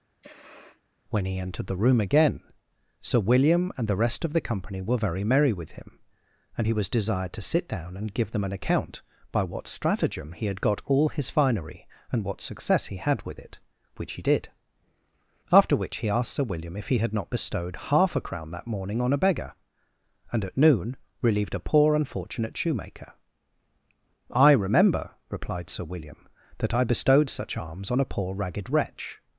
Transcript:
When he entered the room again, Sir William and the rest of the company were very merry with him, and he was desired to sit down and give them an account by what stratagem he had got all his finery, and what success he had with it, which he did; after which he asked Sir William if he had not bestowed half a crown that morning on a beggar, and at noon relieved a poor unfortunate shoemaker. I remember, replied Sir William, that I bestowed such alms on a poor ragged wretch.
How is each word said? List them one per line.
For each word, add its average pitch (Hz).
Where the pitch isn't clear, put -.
When 101
he 92
entered 92
the 92
room 117
again, 123
Sir -
William 139
and 120
the 98
rest 117
of 147
the 160
company 98
were 110
very 98
merry 127
with 85
him, -
and 107
he 113
was 104
desired 98
to -
sit -
down 87
and 101
give 110
them 104
an 95
account 101
by 104
what 95
stratagem 101
he 107
had 98
got 104
all 143
his -
finery, 110
and 113
what 95
success -
he 98
had 135
with -
it, -
which -
he -
did; -
after 185
which 98
he 107
asked 117
Sir 143
William 85
if 104
he 127
had 104
not 104
bestowed -
half 170
a 139
crown 80
that 87
morning 104
on 123
a 143
beggar, 139
and 110
at 95
noon 127
relieved 104
a 92
poor 151
unfortunate 113
shoemaker. 113
I 139
remember, 113
replied 90
Sir -
William, 80
that -
I 123
bestowed 135
such -
alms 90
on 127
a 139
poor 95
ragged 95
wretch. -